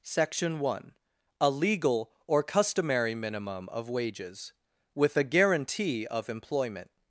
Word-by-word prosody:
Section 160 Hz, 0 st, 0 dB
one. 140 Hz, -2 st, -3 dB, 0.5 s
A 145 Hz, -1 st, +5 dB
Legal 140 Hz, -, +1 dB
or 150 Hz, -2 st, +4 dB
Customary 155 Hz, -, +2 dB
Minimum 105 Hz, -4 st, -7 dB
of 115 Hz, 0 st, -7 dB
Wages, 115 Hz, -6 st, -6 dB, 0.4 s
with 145 Hz, 0 st, +3 dB
a 145 Hz, -, +5 dB
Guarantee 165 Hz, -, +2 dB
of 115 Hz, -1 st, -5 dB
Employment. 120 Hz, 0 st, -4 dB
135 Hz, 120 wpm, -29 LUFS, 115-160 Hz, 0.5 s, A